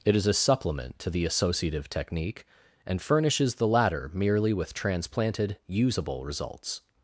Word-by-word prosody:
It 105 - +5
is 105 -1 +2
a 105 - +5
supplement 85 - +2
to - - -5
the 85 -1 -1
associative 80 -3 0
technique, 80 -1 -5 0.4
and 95 -1 -3
furnishes 145 -4 +3
the 115 -2 +1
latter 110 - +3
merely 105 +3 +2
with 95 - -4
transplanted, 105 +3 -2
usable 95 - -1
results. 75 +1 -6
100 Hz, 145 wpm, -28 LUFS, 85-110 Hz, 0.4 s, It